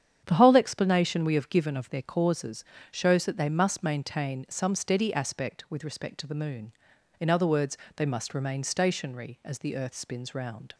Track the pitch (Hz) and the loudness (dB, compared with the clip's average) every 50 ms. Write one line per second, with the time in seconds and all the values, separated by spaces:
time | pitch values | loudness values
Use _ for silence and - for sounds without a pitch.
0 | _ _ _ _ _ - 170 156 240 254 254 262 - - - - 196 185 185 180 | _ _ _ _ _ 0 6 10 10 10 10 8 6 4 -2 0 2 4 4 4
1 | 175 - - 170 160 160 156 147 135 _ - 180 151 151 139 131 120 - - 135 | 2 0 0 -2 0 2 2 0 0 _ 0 2 2 2 -6 -6 -8 -6 -8 -10
2 | - - - 170 170 175 165 - - 117 113 - - - - - - - - - | -8 -4 -2 0 2 2 0 0 -4 -10 -10 -12 -16 -18 -20 -20 -20 -14 -10 0
3 | - 180 180 175 - - - - 147 147 156 165 185 196 - - - 160 147 143 | 4 4 4 4 2 -2 -2 -2 -2 -2 2 2 2 0 0 -4 -4 -4 -2 -2
4 | 139 - - 156 143 135 135 131 131 - - - 190 185 202 - - - 190 190 | -6 -4 -4 -4 -4 -4 -6 -8 -10 -10 -6 -4 -2 -2 -2 -2 0 0 0 0
5 | 180 180 - 139 131 - - - 135 117 - - - _ 160 143 - 147 - - | 2 0 -2 -4 -4 -4 -6 -6 -6 -6 -6 -10 -12 _ -10 -8 -8 -10 -10 -8
6 | - - - - - 139 151 151 151 151 135 117 107 113 _ _ _ _ _ _ | -10 -10 -10 -12 -10 -8 -6 -6 -6 -6 -6 -10 -12 -14 _ _ _ _ _ _
7 | _ _ _ _ 170 160 170 175 185 165 151 147 143 139 - - - - _ - | _ _ _ _ 2 2 2 4 4 4 4 2 2 -2 -4 -12 -16 -20 _ -2
8 | 151 143 127 113 - - - 139 135 135 135 135 135 - - - 180 185 180 - | -2 -2 0 -2 -6 -6 -6 -6 -4 -4 -4 -4 -6 -4 0 2 2 0 0 -2
9 | - 139 123 123 117 - 127 _ - - 139 - - 147 - 135 131 123 - - | -8 -8 -10 -10 -12 -14 -14 _ -10 -10 -10 -6 -6 -6 -4 -4 -6 -6 -8 -12
10 | - - 135 120 123 - - 135 127 120 107 104 131 131 - | -10 -10 -8 -10 -10 -8 -6 -6 -6 -6 -10 -12 -16 -16 -18